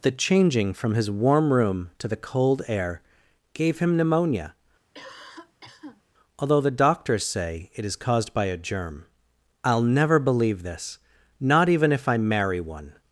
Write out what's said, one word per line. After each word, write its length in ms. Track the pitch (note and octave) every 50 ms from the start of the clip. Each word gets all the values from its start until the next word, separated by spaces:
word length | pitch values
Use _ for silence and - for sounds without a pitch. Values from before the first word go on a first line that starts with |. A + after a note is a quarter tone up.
| -
The 80 | C3+
changing 600 | C3 - - - F#3+ F#3+ F#3+ F3 C3 A#2 G2+ F#2+ F#2+
from 220 | - - A2+ G#2+
his 160 | A2+ G#2+ G#2
warm 420 | G2+ G2+ A2+ C3 C#3+ D3+ D#3 D3 C3
room 380 | B2 A#2 G2+ F#2 F#2 F2+ F2 _ _
to 80 | -
the 80 | G#2+ G#2+
cold 480 | - - - - C3 B2+ C3 C3+ C3+ -
air 340 | - A2 G2+ F2+ F2 F2 - _ _ _ _ _ _ _ _ _ _ _
gave 260 | - D#3+ E3 D#3 -
him 180 | E3+ E3+ F3
pneumonia, 580 | E3 D#3+ D#3+ D#3+ E3 F3 E3+ B2+ F#2 D#2 D2+ _ _ _ _ _ _ _ _ _ - - - - - - - - - F4 _ _ _ - - - _ - C#4 A#3 _ _ _ _ _ _ _ _ -
although 220 | D3 C#3 D3+ D3
the 100 | C3+ C#3
doctors 560 | B2+ B2+ C#3 C#3+ E3+ - - - A#2 G2+ -
say 440 | - - G2+ F2 E2 E2 E2 F2 _ _
it 100 | - G#2+
is 100 | G2+ -
caused 400 | _ - B2+ A#2+ A#2 G#2+ - _
by 120 | A#2 G2+
a 100 | F#2+ F2+
germ. 500 | F2 E2+ - G#2 F#2+ F2 E2 D2 C#2+ E2+ _ _ _ _ _ _ _ _ _ _ _ -
I'll 180 | B2+ A#2+ A#2
never 360 | A#2+ A#2 B2 C#3+ D#3 D3+ D#3+ D3+
believe 440 | C3 C3+ B2+ A#2+ A#2 A2 G#2 F#2
this, 360 | F2 F2+ E2+ D#2+ - - - _ _ _ _ _ _ _ _ _
not 280 | C3+ C3 C#3+ D#3+ F3+ F3
even 240 | F3 D#3 D#3 D3+
if 160 | C#3+ B2+ - C3+
I 80 | A#2+
marry 440 | A2+ A2 G#2+ G#2+ G#2 G2 G2 F#2 F2
one! 340 | E2+ D#2+ D#2+ D2+ D2 C#2+ - _ _ _